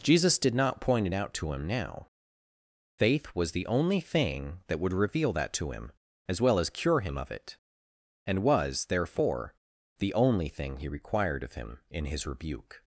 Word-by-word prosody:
Jesus 170 +2 +7
did 130 -4 +3
not 130 0 +2
point 120 -6 +2
it 90 - -2
out 100 +1 -3
to 75 -4 -3
him 70 +2 -6
now. - - -4 0.9
Faith 135 +8 +2
was 85 -2 0
the 90 +2 -4
only 160 - +3
thing 90 - -1
that - - -2
would 95 0 -1
reveal 135 +11 +1
that - - -2
to - - -2
him, - - -11 0.4
as 95 +4 -2
well 125 -2 +6
as - - +1
cure 165 -4 +2
him 70 -9 -6
of 65 - -7
it; - - -12 0.7
and 95 0 -1
was, 65 -2 +3
therefore, - - -1 0.4
the 100 -1 -1
only 110 - +4
thing 70 -2 -8
he 70 - -8
required 70 +1 -2
of - - -11
him - - -11
in 80 -3 -6
his 70 -2 -4
rebuke. 75 -5 -9
95 Hz, 185 wpm, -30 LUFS, -, 0.9 s, Jesus